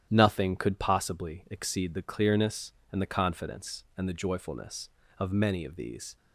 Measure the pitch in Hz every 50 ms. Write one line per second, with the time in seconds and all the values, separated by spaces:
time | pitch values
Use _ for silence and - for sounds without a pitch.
0 | _ _ 107 110 110 101 - - 95 95 92 - - 104 95 - - - 95 92
1 | - - 90 85 90 80 78 87 - - 98 - - - - 98 92 87 78 95
2 | - - - - 107 104 107 104 107 107 - - - - _ _ _ _ - 95
3 | 95 - - - 92 90 85 - - 76 - - - - - - - _ _ -
4 | 92 92 90 85 - 92 92 92 - - 76 57 50 - - - - - _ _
5 | _ _ _ _ 98 92 95 101 107 104 95 87 78 67 87 - 58 58 58 58
6 | - - - _ _ _